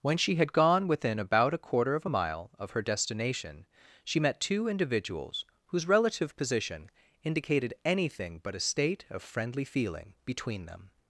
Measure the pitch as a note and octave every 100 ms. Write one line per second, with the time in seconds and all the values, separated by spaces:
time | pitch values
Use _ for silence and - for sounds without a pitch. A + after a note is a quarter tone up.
0 | C#3 E3 - E3+ D#3 - D#3+ F#3 F#3+ D3+
1 | B2 G#2+ G2 A2 B2+ E3 - B2 A#2+ D#3
2 | E3 A2+ E2+ D#2 F2+ - G2 A#2 G#2+ G#2
3 | - G#2+ A#2+ B2 E2+ D2 - _ - -
4 | - D#3 D3 - - G3+ A3+ G3 D3+ A2+
5 | G2+ E2 - - - _ _ F3 E3 G#3
6 | A3+ - D3+ - C3 A#2+ - D#2+ D#2 _
7 | _ _ D#3 D#3 - D3 A#2+ - D#3+ F#3+
8 | E3 - F2+ E2 G2+ F#2+ - - D3 G3
9 | - F#2+ - A#2+ A#2 C3 C#3 C#3 G#2+ E2
10 | - - - B2+ - G2+ E2 F2+ G2 _